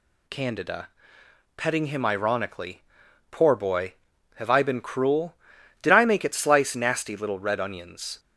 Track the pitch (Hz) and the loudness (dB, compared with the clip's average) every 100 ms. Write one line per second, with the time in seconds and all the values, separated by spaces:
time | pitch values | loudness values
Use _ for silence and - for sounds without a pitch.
0 | _ _ _ - 131 104 87 87 - _ | _ _ _ -6 -4 -4 -8 -10 -12 _
1 | _ - - _ _ - 160 156 151 143 | _ -20 -20 _ _ -4 -2 -2 -4 -2
2 | 117 101 107 120 101 - 90 - _ _ | -2 0 0 0 -4 -8 -12 -14 _ _
3 | _ _ _ - 160 117 101 90 92 _ | _ _ _ 2 4 4 2 -2 -2 _
4 | _ _ _ - 113 131 139 123 - - | _ _ _ -10 2 2 4 -2 -6 -2
5 | 131 147 170 _ _ - - _ 156 196 | 2 0 -2 _ _ -20 -20 _ 4 6
6 | 233 202 147 - 151 147 135 123 120 127 | 6 2 0 -2 4 4 4 -2 -2 -2
7 | - 101 104 95 101 101 95 92 87 87 | -6 -6 -4 -4 -2 -2 -4 -8 -14 -14
8 | - - _ | -12 -14 _